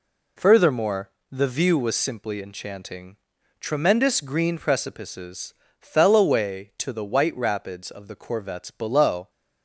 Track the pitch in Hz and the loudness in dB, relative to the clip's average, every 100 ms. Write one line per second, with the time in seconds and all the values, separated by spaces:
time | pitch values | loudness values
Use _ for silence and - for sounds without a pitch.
0 | _ _ _ - 190 220 170 123 107 98 | _ _ _ 0 6 8 6 2 -2 -4
1 | 98 _ _ 131 135 123 180 160 117 - | -6 _ _ -2 -2 2 2 2 0 -2
2 | - 113 113 104 101 98 104 98 92 90 | -4 -6 -6 -6 -8 -10 -10 -10 -12 -14
3 | 92 104 _ _ _ _ - 147 165 226 | -14 -20 _ _ _ _ -6 0 2 4
4 | 269 - 135 151 170 170 - 135 135 - | 2 0 -2 -2 -2 -2 0 0 -2 -12
5 | 101 - 90 90 - _ _ _ _ 156 | -14 -12 -12 -12 -16 _ _ _ _ 4
6 | 185 220 185 123 101 95 104 - - 110 | 6 6 6 2 0 -6 -12 -10 -8 -6
7 | 104 120 160 - 117 101 - 90 - - | -2 0 0 -2 -2 -2 -6 -12 -12 -16
8 | 101 104 - 117 98 90 - _ 110 135 | -16 -16 -6 -6 -6 -10 -12 _ 0 2
9 | 135 90 92 _ _ _ | 2 0 -10 _ _ _